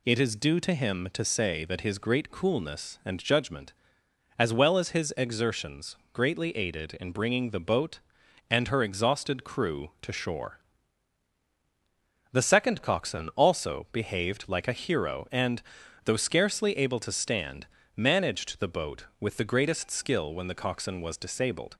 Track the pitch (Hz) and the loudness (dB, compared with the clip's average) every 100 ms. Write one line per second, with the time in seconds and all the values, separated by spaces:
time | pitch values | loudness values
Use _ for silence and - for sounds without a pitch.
0 | - 120 131 107 147 170 - 160 120 92 | 4 4 4 2 2 2 2 0 0 0
1 | 92 - - - 104 80 80 90 110 101 | -2 -4 -2 2 2 0 -2 -2 -2 -2
2 | 110 131 - - 190 151 76 73 - - | 0 0 0 -2 0 0 -2 -8 -10 -10
3 | - 92 - 147 127 76 - _ _ _ | -6 -6 2 2 2 -12 -14 _ _ _
4 | _ _ _ - 117 113 147 185 170 170 | _ _ _ 0 2 6 6 6 2 -2
5 | 151 - 123 110 117 - 78 71 - - | -2 -2 -2 2 0 0 -8 -10 -14 -16
6 | _ - 127 165 165 110 90 78 78 - | _ 0 0 2 -4 -2 -4 -4 -8 -8
7 | 90 87 113 123 123 98 85 117 160 - | -8 -2 0 0 0 -4 2 2 2 -8
8 | _ _ _ - _ 117 113 135 107 95 | _ _ _ -20 _ 0 2 0 0 2
9 | 117 143 - 131 - - 98 73 76 _ | 2 2 -2 -4 -4 -2 0 -2 -8 _
10 | - - - 78 53 - _ _ _ _ | -8 -6 -4 -4 -6 -12 _ _ _ _
11 | _ _ _ _ _ _ _ _ _ _ | _ _ _ _ _ _ _ _ _ _
12 | _ _ _ 127 - 214 254 208 - 87 | _ _ _ 2 6 6 6 -2 0 -2
13 | - 82 82 - 160 175 90 69 - 117 | -2 -6 -6 4 4 4 -4 -6 -4 -6
14 | 107 92 87 98 - 90 104 117 - 160 | -2 -2 -2 -2 -2 -2 -2 -4 -2 0
15 | 80 67 - 127 123 120 - - - - | 0 -4 -4 -2 0 -2 -8 -20 -20 -4
16 | - 110 - 160 202 - 208 190 135 123 | 0 0 2 4 2 2 0 2 0 0
17 | - - - 113 71 69 - _ _ - | -2 -4 0 0 -2 -8 -16 _ _ 0
18 | 120 185 170 95 - - 95 85 76 - | 2 4 2 -2 -8 -4 -4 -2 -4 -8
19 | - _ 104 - 107 123 147 160 - - | -16 _ -4 -2 0 2 2 -2 -4 -6
20 | - 113 76 85 90 90 98 85 - 92 | 0 0 0 -4 -6 -4 -4 -4 -6 -4
21 | 82 80 - - 127 92 57 | -6 -6 -8 -2 -2 -2 -8